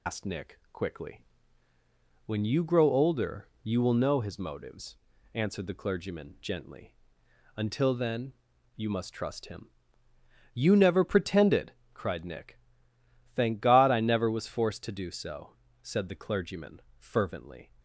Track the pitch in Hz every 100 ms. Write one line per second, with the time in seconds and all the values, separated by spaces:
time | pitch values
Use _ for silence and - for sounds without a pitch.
0 | 90 - 104 82 - - _ - 87 -
1 | 76 - _ _ _ _ _ _ _ _
2 | _ _ - 107 104 147 165 170 156 127
3 | 160 151 87 101 - _ 110 117 123 120
4 | 131 143 101 92 87 73 67 - - -
5 | _ _ _ 113 107 - 92 92 104 92
6 | 92 82 73 - - 90 - 69 - _
7 | _ _ _ _ _ - 107 - 135 123
8 | 120 113 135 - _ _ _ - 107 98
9 | - - 80 - - 85 - _ _ _
10 | _ _ _ _ - 120 151 202 190 175
11 | 170 202 - 196 208 113 - _ _ -
12 | 107 87 85 78 - - _ _ _ _
13 | _ _ _ - 117 107 123 127 135 120
14 | 113 117 113 110 - - 110 - - 98
15 | 87 - 85 76 - _ _ _ - 110
16 | 95 95 - 104 87 90 71 - - -
17 | - 120 95 78 65 64 - -